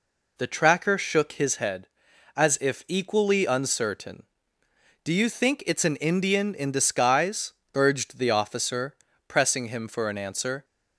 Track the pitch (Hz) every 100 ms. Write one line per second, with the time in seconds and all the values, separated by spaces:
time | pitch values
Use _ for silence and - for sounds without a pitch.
0 | _ _ _ _ 123 - 160 175 - 196
1 | - 156 147 - 139 - 110 95 95 _
2 | _ _ _ - 156 135 139 123 - 185
3 | 185 214 202 202 185 127 135 - 110 95
4 | - 90 - _ _ _ _ _ _ _
5 | - 175 226 - 247 - - 165 170 143
6 | 147 180 190 196 208 185 139 135 - -
7 | 123 135 180 220 - _ _ 135 139 139
8 | - 123 123 104 104 120 - 123 135 _
9 | _ _ _ 151 131 135 117 120 113 -
10 | 107 101 98 98 131 135 _ _ _